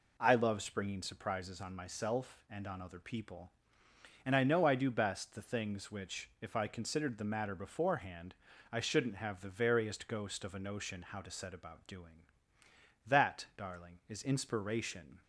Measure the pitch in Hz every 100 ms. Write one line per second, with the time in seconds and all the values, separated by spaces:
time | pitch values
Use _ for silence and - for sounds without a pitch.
0 | _ _ 117 123 113 104 - - 101 98
1 | - - 107 95 92 90 95 92 92 -
2 | 107 123 127 - _ 104 101 92 92 90
3 | - 113 104 87 90 _ _ _ _ -
4 | - - 131 135 131 170 160 131 135 120
5 | 107 92 - - - 117 107 101 - 104
6 | 95 - - _ 113 117 107 - 107 156
7 | 151 104 104 107 104 90 95 - 180 156
8 | 95 85 87 - - - - 117 - 156
9 | 123 98 107 92 98 90 117 120 110 98
10 | - 110 101 - 98 98 98 101 - 92
11 | 87 101 90 - 95 90 82 80 - 95
12 | 82 82 - _ _ _ - - - _
13 | 107 139 113 - - - 98 87 87 87
14 | _ 104 135 135 - 117 101 117 - 92
15 | 73 92